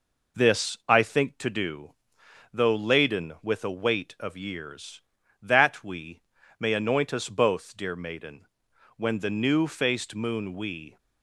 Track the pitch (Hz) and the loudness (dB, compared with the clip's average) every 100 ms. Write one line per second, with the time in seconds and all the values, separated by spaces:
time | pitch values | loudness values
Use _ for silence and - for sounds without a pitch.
0 | _ _ _ 113 120 104 - - - 113 | _ _ _ 4 4 4 -2 -8 4 4
1 | 113 143 139 _ 123 107 90 73 76 _ | 6 0 -2 _ -6 -2 -4 -6 -14 _
2 | _ _ _ - _ 110 117 107 107 135 | _ _ _ -20 _ 2 2 2 2 2
3 | 143 101 80 78 107 107 104 92 113 107 | 4 0 -4 -10 -4 -2 -4 -2 0 -2
4 | 85 - 104 92 98 87 73 71 - - | -6 -12 -12 -10 -10 -10 -12 -16 -18 -20
5 | _ _ _ _ 101 127 143 - 104 87 | _ _ _ _ 4 6 6 0 -10 -10
6 | 80 82 _ _ _ _ 113 107 107 135 | -12 -18 _ _ _ _ -2 0 2 0
7 | 143 127 - 101 117 90 - - 95 87 | 0 -4 -6 2 2 2 -8 -8 -8 -6
8 | 85 82 80 71 _ _ _ _ _ - | -8 -10 -14 -18 _ _ _ _ _ -4
9 | 113 110 101 104 127 151 160 - 127 123 | -2 0 -2 0 0 0 0 0 -2 -2
10 | - 104 117 113 101 90 107 85 76 _ | -6 -6 -6 -4 -6 -8 -8 -10 -16 _
11 | _ _ | _ _